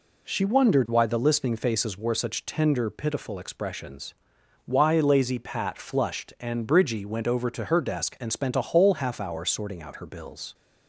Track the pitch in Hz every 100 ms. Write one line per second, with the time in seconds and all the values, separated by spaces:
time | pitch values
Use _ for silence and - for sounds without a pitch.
0 | _ _ - - 196 247 254 143 117 117
1 | 113 117 139 147 127 113 127 113 113 92
2 | 113 113 113 - - - 156 131 113 -
3 | 147 143 - 98 - - 98 - 78 67
4 | - _ _ _ _ _ - 127 156 160
5 | 147 139 123 127 - 120 98 - - 135
6 | 104 - - - 120 120 113 165 147 110
7 | 101 110 117 123 120 - 107 165 113 87
8 | - - 117 - 131 127 120 170 196 180
9 | 131 - 95 82 80 - 104 90 78 -
10 | 80 85 71 65 - - _ _